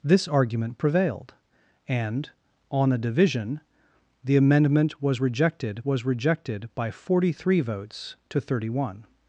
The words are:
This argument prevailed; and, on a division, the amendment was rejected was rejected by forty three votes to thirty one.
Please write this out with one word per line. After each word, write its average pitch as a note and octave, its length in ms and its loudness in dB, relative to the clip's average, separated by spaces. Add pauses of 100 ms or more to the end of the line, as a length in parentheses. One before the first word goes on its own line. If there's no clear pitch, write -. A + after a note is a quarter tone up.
This F3 240 4
argument A#2 520 0
prevailed; D#3 560 -2 (520)
and, A#2+ 420 -2 (420)
on C3+ 200 2
a B2+ 60 2
division, A#2+ 640 0 (640)
the C3+ 120 0
amendment C#3+ 680 4
was C3+ 180 -2
rejected B2 680 -2
was C3 180 -2
rejected B2 680 -4
by A2+ 160 -4
forty F3+ 420 0
three F3+ 280 0
votes G#2+ 560 -8 (120)
to D3 100 -2
thirty A2+ 300 -4
one. A#2 380 -6 (220)